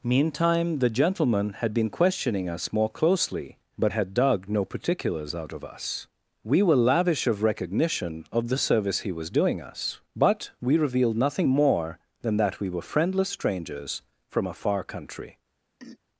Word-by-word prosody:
Meantime 160 Hz, +5 st, +2 dB
the 125 Hz, -2 st, +3 dB
gentleman 115 Hz, -, +1 dB
had 115 Hz, -2 st, -2 dB
been 110 Hz, -2 st, +1 dB
questioning 125 Hz, -, +1 dB
us 85 Hz, +3 st, -5 dB
more 110 Hz, 0 st, +2 dB
closely, 165 Hz, +10 st, 0 dB, 0.2 s
but -, -, +1 dB
had 100 Hz, -3 st, -2 dB
dug 125 Hz, -7 st, +2 dB
no 105 Hz, -2 st, +1 dB
particulars 85 Hz, -, -3 dB
out 80 Hz, -2 st, -7 dB
of -, -, -9 dB
us. -, -, -6 dB, 0.4 s
We 140 Hz, -, +4 dB
were 165 Hz, -8 st, +5 dB
lavish 140 Hz, +6 st, +3 dB
of 110 Hz, -3 st, 0 dB
recognition 95 Hz, -, -1 dB
of 115 Hz, 0 st, -1 dB
the 130 Hz, +2 st, 0 dB
service 100 Hz, -7 st, +2 dB
he 100 Hz, -, -5 dB
was 80 Hz, -2 st, -5 dB
doing -, -, +1 dB
us, -, -, -6 dB, 0.2 s
but -, -, +2 dB
we 135 Hz, +6 st, +3 dB
revealed 125 Hz, -6 st, +2 dB
nothing 145 Hz, +7 st, +1 dB
more 130 Hz, -, +2 dB, 0.2 s
than 110 Hz, -3 st, -1 dB
that 105 Hz, -3 st, 0 dB
we 100 Hz, -, -2 dB
were 90 Hz, -1 st, -5 dB
friendless 190 Hz, +5 st, 0 dB
strangers 80 Hz, -, -4 dB, 0.3 s
from -, -, -1 dB
a -, -, -6 dB
far 100 Hz, -3 st, -2 dB
country. -, -, -11 dB
115 Hz, 165 wpm, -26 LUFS, 95-150 Hz, 0.4 s, were